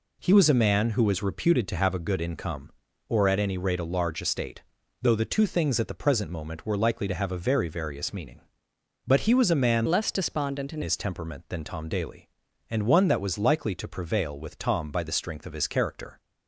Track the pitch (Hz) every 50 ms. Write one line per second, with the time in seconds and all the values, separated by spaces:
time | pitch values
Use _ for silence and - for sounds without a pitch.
0 | _ _ _ _ - - 196 208 170 147 135 123 113 104 101 101 107 117 104 127
1 | 113 101 98 - 101 98 92 - - 170 170 135 101 - - 82 95 95 87 90
2 | 80 92 98 80 82 85 82 - - 92 78 69 69 - _ _ _ _ _ _
3 | _ _ 120 107 101 95 95 95 104 101 95 90 90 95 90 87 85 82 90 90
4 | 87 85 82 - 85 - - - 78 64 - - _ _ _ _ _ _ _ _
5 | - 123 117 104 113 - - - 220 - - 175 156 147 120 120 110 - 92 _
6 | - 147 135 104 104 80 87 80 78 78 82 - - 107 104 98 107 117 117 -
7 | 104 95 92 82 101 87 92 87 87 120 139 131 92 80 87 87 80 76 71 69
8 | 76 - - 98 78 - 62 - _ _ _ _ _ _ _ _ _ _ _ _
9 | _ 117 131 135 - 214 240 254 247 170 170 143 127 120 117 117 113 120 165 202
10 | 214 - - 190 175 - _ 156 143 139 139 139 139 143 160 151 98 82 - -
11 | - 101 85 - 82 80 80 76 - _ 92 82 78 - 92 80 80 80 101 92
12 | 82 62 - - _ _ _ _ _ _ _ _ _ _ 113 110 104 110 143 180
13 | 202 175 131 101 101 98 - 104 104 123 156 - - 110 95 - - 92 - -
14 | 87 82 110 104 85 73 73 73 73 - - _ - 123 107 87 80 76 78 90
15 | 85 76 - - - 87 80 73 - 82 73 76 - - - 131 117 80 - -
16 | - - - _ _ _ _ _ _